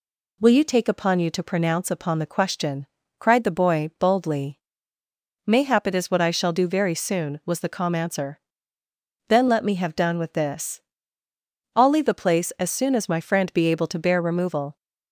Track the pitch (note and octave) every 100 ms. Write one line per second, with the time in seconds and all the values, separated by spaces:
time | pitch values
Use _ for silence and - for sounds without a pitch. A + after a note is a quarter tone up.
0 | _ _ _ _ A3+ B3 D#4 B3 A3 G3+
1 | G3 F3+ E3+ - - F3 E3 E3 - F3
2 | F#3 D#3+ D#3 - F#3+ - D3+ C#3 C#3 _
3 | _ _ - A#3+ A3+ E3 F3+ D#3+ D#3 _
4 | F3+ F#3+ E3 D3 C#3 C#3+ _ _ _ _
5 | _ _ _ _ - A#3 C#4 A3 G#3 F#3
6 | - F3+ E3+ E3+ F3+ E3+ F3+ F#3 G3+ E3
7 | - F#3+ D3+ D3 - E3+ E3+ - F3 E3+
8 | E3 - C#3 D3 _ _ _ _ _ _
9 | _ _ _ A3+ B3+ A3+ G#3 F3+ F3 D#3+
10 | E3+ E3+ D#3+ - D3 D3+ - - _ _
11 | _ _ _ _ _ _ _ A3 C4 D4+
12 | C#4 G3 F#3 E3+ F3 - F#3 - C4+ B3+
13 | - E3 - G3 F#3 - E3 E3 E3 E3+
14 | F3+ F3+ E3+ F3 F3+ D3+ C#3+ - _ _
15 | _